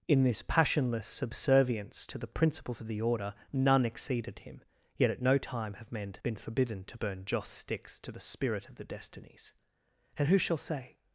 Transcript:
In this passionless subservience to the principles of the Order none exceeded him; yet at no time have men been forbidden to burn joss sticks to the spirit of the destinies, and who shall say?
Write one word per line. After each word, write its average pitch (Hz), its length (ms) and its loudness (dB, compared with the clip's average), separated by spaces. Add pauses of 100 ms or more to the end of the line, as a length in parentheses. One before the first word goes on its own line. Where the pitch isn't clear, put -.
In 135 160 6
this 123 180 2
passionless 127 680 2
subservience 120 1000 2
to - 100 -6
the 117 100 -6
principles - 540 0
of 110 60 -8
the 107 140 -2
Order 107 340 0 (180)
none 135 320 6
exceeded 120 540 -2
him; - 240 -16 (340)
yet 120 140 4
at 92 100 -6
no 131 160 4
time 113 380 -4
have - 160 -14
men 101 320 -6
been 113 140 -2
forbidden 117 480 -2
to - 120 -12
burn 95 300 -4
joss 110 240 -2
sticks - 480 -6
to - 140 -10
the - 80 -12
spirit - 500 -2
of 123 60 -18
the - 80 -12
destinies, - 680 -10 (640)
and 143 120 2
who 190 100 8
shall - 180 2
say? - 440 -6 (140)